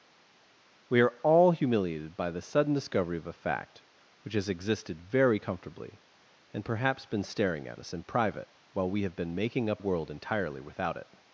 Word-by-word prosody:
We 120 -1 +6
are 120 0 +3
all 170 +4 +9
humiliated 95 - 0
by 90 -2 -2
the 90 +1 -7
sudden 145 0 +2
discovery 95 -12 0
of 80 - -12
a 85 - -9
fact - - -5 0.4
which 110 - -8
has 105 -1 0
existed 95 -2 -3
very 115 +3 +4
comfortably 100 -4 -9 0.5
and 105 -1 -7
perhaps 135 +3 0
been 110 -7 -2
staring 80 -10 -1
at - - -11
us - - -11
in - - -7
private - - -1 0.2
while 95 -1 0
we 100 +1 -1
have 90 -4 -4
been 85 -1 -5
making 110 +4 -1
up 105 -3 -2
world 90 -5 -2
entirely 75 -2 -4
without - - -4
it. - - -12
100 Hz, 180 wpm, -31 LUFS, 85-120 Hz, 0.5 s, all